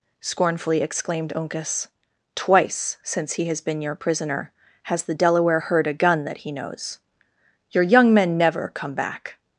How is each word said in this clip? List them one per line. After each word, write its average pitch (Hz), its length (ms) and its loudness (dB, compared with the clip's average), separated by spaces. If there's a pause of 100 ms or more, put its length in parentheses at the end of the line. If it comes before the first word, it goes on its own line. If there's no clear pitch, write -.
(180)
scornfully 165 640 -2
exclaimed 160 540 -6
Uncas; 160 520 -8 (460)
"twice, - 680 0
since 156 300 -6
he 170 120 -4
has 165 160 -6
been 156 220 -4
your 147 100 -4
prisoner, 156 580 -4 (320)
has 175 200 -4
the 175 100 -4
Delaware 170 480 4
heard 160 300 0
a 147 80 -2
gun 160 320 2
that - 140 -10
he 151 120 -10
knows. - 480 -10 (720)
Your 180 120 2
young 226 300 8
men 180 240 4
never 165 300 2
come - 260 -10
back!" - 440 -8 (220)